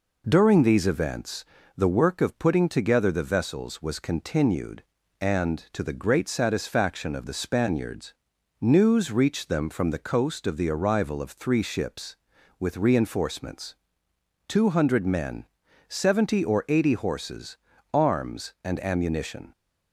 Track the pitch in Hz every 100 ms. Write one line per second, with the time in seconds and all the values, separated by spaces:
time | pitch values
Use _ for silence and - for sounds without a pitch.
0 | _ _ 110 165 214 196 113 110 90 78
1 | 76 60 - - - _ _ - 92 95
2 | 170 - 127 _ 165 180 175 139 104 120
3 | 104 85 69 95 - 69 62 - 78 78
4 | - 82 - 160 139 80 57 55 _ _
5 | _ _ 98 98 85 82 - - 78 67
6 | 90 143 190 - 113 107 - 123 95 -
7 | 82 69 62 - - 120 117 78 62 57
8 | - _ _ _ _ _ 110 160 220 226
9 | 165 110 139 - - 80 78 - 87 78
10 | - 123 143 - 101 78 85 78 98 107
11 | 78 73 71 - - 123 98 - 65 -
12 | - - _ _ _ _ 90 90 110 123
13 | 107 104 73 - 64 - - - _ _
14 | _ _ _ _ - 202 220 165 147 123
15 | 92 90 69 58 - _ _ _ _ -
16 | 190 202 214 208 - 104 - 156 151 113
17 | 98 71 - 58 57 - _ _ _ 147
18 | 156 82 64 58 - _ 92 90 95 90
19 | 85 80 67 - - _ _ _ _